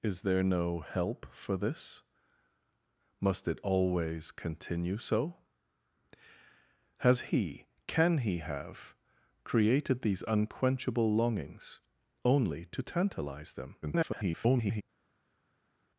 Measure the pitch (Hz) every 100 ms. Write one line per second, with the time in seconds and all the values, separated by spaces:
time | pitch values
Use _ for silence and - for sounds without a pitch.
0 | 107 90 98 92 95 90 85 85 80 92
1 | 90 127 - - - 95 104 160 - -
2 | _ _ _ _ _ _ _ _ _ _
3 | _ _ 98 95 - 80 101 95 92 87
4 | 82 80 - - 85 80 - 85 87 104
5 | - 110 160 175 _ _ _ _ _ _
6 | _ - - - - _ _ _ _ _
7 | 123 127 - 139 90 - - _ - -
8 | 170 165 113 87 76 71 85 - - _
9 | _ _ _ _ - 117 107 135 - 127
10 | 110 95 - 107 107 - 127 131 - 117
11 | 113 107 117 104 73 - - - _ _
12 | _ _ 123 139 104 76 90 - - 170
13 | 196 - 73 69 76 - 65 - 76 80
14 | - - 95 80 120 127 110 107 - _
15 | _ _ _ _ _ _ _ _ _